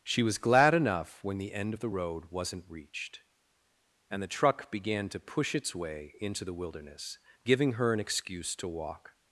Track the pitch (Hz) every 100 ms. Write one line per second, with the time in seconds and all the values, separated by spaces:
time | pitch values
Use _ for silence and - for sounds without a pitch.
0 | - - 113 104 117 123 147 165 135 90
1 | 85 - 98 98 98 104 104 110 117 95
2 | 87 82 82 90 90 92 87 82 71 -
3 | - - _ _ _ _ _ _ _ _
4 | _ 98 98 - 143 - - 107 101 104
5 | 101 92 - - 139 151 - 87 82 76
6 | 76 - 104 98 92 87 87 80 73 73
7 | - - - - - 127 143 117 117 110
8 | 101 - - 90 85 - 92 82 78 80
9 | - _ _